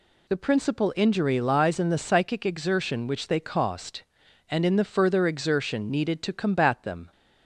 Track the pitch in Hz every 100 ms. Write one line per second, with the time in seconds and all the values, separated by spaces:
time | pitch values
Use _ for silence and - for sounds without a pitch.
0 | _ _ _ 190 - 277 - 233 202 -
1 | 214 190 143 127 123 139 160 170 175 165
2 | - 180 185 - 202 165 160 185 - 120
3 | 120 139 - 160 - 175 113 90 - -
4 | _ _ _ _ _ 160 175 196 202 -
5 | 185 190 175 156 151 147 - 113 107 143
6 | 151 160 - - 208 180 151 120 107 85
7 | 85 _ _ _